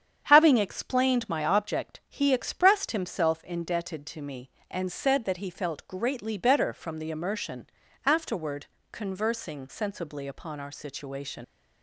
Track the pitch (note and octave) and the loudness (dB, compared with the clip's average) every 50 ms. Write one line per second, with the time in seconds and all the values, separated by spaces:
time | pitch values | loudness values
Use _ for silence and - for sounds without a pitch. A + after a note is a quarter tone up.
0 | _ _ _ _ _ - D4 D#4 D4+ D#4+ C4 A#3 G3+ G3 - - - _ - B3+ | _ _ _ _ _ 8 10 10 10 10 6 6 4 0 -4 -12 -8 _ 2 2
1 | C4 C4 B3+ B3 - - E3+ D#3 D3+ D3+ F#3 G#3 - - E3+ C#3 A#2 _ - - | 4 4 2 0 0 -2 -2 0 2 4 4 4 2 2 -4 -4 -4 _ -14 -20
2 | _ _ - - C#4+ C#4+ C4+ B3 - - - _ F4+ F#4+ G#4 G4+ - - - G3 | _ _ -4 0 2 2 2 2 0 -8 -2 _ 6 6 6 4 -2 -4 -4 -4
3 | F3+ - - - E3+ D#3+ E3 - - - F3 E3+ E3+ - F3 E3+ E3 - E3 D3 | -4 -4 0 2 2 2 2 0 -4 -6 -4 -4 -2 -2 -2 -2 -2 -4 -8 -8
4 | D3 - - D#3+ C#3+ C#3+ C#3 B2 B2 _ _ _ _ _ - F#3 F#3 F#3 - - | -10 -10 -10 -8 -8 -8 -8 -10 -12 _ _ _ _ _ -4 -4 -4 -4 -4 -2
5 | - C#4 C4+ C4+ A3 G3 F#3 F3 G3 F#3 - - F#3+ E3+ D#3 - _ - F#3+ F#3 | 0 2 2 2 0 -2 -4 -4 -6 -8 -6 -4 -4 -4 -4 -6 _ -12 -6 -4
6 | G#3+ B3+ C#4+ A#3+ G3 A3 A3 F#3 - A#3+ C#4 C4+ G3+ B2 A2 - - E3 D#3+ D#3+ | -2 -2 -2 -4 -4 -6 -6 0 4 4 4 4 2 -2 -2 -6 -8 -8 -6 -6
7 | D#3 D#3+ D#3 D#3 E3+ F#3 G#3+ G#3 - - C3+ B2 - _ _ _ _ _ _ _ | -4 -4 -4 -4 -2 -4 -4 -4 -6 -8 -8 -10 -12 _ _ _ _ _ _ _
8 | _ B3+ D4+ E4 - - A3+ E3+ D#3 D3+ C#3+ C#3+ - _ _ _ _ _ - - | _ 0 0 0 0 -4 -4 -2 -2 -4 -6 -6 -10 _ _ _ _ _ -10 -8
9 | G#3+ G3 F#3+ F#3 G#3+ A3 A#3 - - - D3+ C#3+ C3 C3+ - - A3 G3+ G3 - | -6 -6 -2 -2 -2 -2 -2 -2 -6 -8 -8 -8 -10 -12 -6 -4 -4 -4 -4 -6
10 | F3 D3 - C#3+ C#3 C#3 C3+ - - E3 D3+ D3 C#3 C#3+ C3+ - - C#3+ - - | -8 -6 -6 -6 -6 -8 -8 -8 -8 -8 -8 -6 -8 -10 -10 -10 -12 -10 -10 -8
11 | - C3+ C3+ C#3 C#3+ - - C#3 B2 _ _ _ _ _ _ _ | -8 -8 -8 -6 -8 -8 -10 -12 -14 _ _ _ _ _ _ _